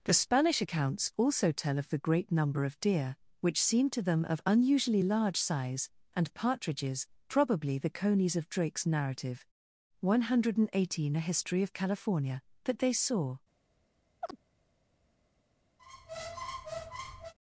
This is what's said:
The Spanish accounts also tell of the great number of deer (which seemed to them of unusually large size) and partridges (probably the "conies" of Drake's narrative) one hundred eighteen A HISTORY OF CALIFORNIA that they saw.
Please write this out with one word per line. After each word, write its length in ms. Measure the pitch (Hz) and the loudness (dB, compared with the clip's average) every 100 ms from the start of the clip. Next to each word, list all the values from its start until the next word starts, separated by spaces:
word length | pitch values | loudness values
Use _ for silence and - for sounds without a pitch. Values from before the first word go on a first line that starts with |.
The 100 | - | 2
Spanish 480 | 180 - 254 330 - | 2 4 4 4 2
accounts 500 | 190 165 139 - - - | 0 0 0 0 -4 2
also 340 | 254 - 180 | 2 4 0
tell 260 | 143 147 139 | 0 -2 -2
of 120 | 143 | -2
the 80 | 147 | -4
great 340 | - 165 - | 0 0 2
number 320 | 165 147 147 | 0 2 0
of 160 | 139 - | -2 0
deer 380 | 208 175 131 135 - _ | 0 0 -2 -8 -18 _
(which 200 | 175 - | -2 0
seemed 300 | - 226 269 | 0 2 2
to 80 | 254 | 0
them 220 | 180 165 | 0 0
of 180 | 165 160 | 0 -2
unusually 580 | - 220 254 277 247 208 | 2 4 4 2 2 2
large 360 | 185 214 214 170 | 2 2 0 -2
size) 520 | - 147 127 131 - - _ | -2 -2 -2 -4 -8 -12 _
and 180 | - 165 - | -2 -2 -2
partridges 720 | 233 262 - 143 139 131 - - _ | -2 -2 -4 -4 -4 -4 -10 -16 _
(probably 520 | 185 190 190 143 135 | 2 2 2 0 -2
the 100 | 160 | -2
"conies" 460 | - 208 202 180 170 | 0 2 4 2 0
of 120 | 156 | -2
Drake's 380 | - 156 - 165 | -2 -2 0 0
narrative) 580 | 156 139 131 127 123 - _ _ _ _ _ | 0 0 -4 -6 -8 -14 _ _ _ _ _
one 300 | 185 233 226 | 2 2 2
hundred 280 | 247 226 220 214 | 2 2 2 2
eighteen 420 | 196 185 - 147 156 | 2 0 0 0 0
A 40 | |
HISTORY 440 | 165 175 - 180 | -2 -4 -2 -2
OF 100 | 196 | -2
CALIFORNIA 680 | - 190 202 - 170 135 131 _ - - | -2 -4 -2 -2 -2 -2 -6 _ -8 -4
that 120 | 233 | 0
they 160 | 254 | 0
saw. 460 | 240 - 226 135 131 _ _ _ _ _ _ _ _ - - _ _ _ _ _ _ _ _ _ _ _ _ _ _ 1077 1077 1077 640 640 988 1047 1047 1077 679 640 1017 1077 1077 659 _ _ | 0 -2 -2 -2 -6 _ _ _ _ _ _ _ _ -12 -12 _ _ _ _ _ _ _ _ _ _ _ _ _ _ -20 -20 -14 -12 -12 -10 -10 -10 -10 -12 -12 -14 -14 -14 -18 _ _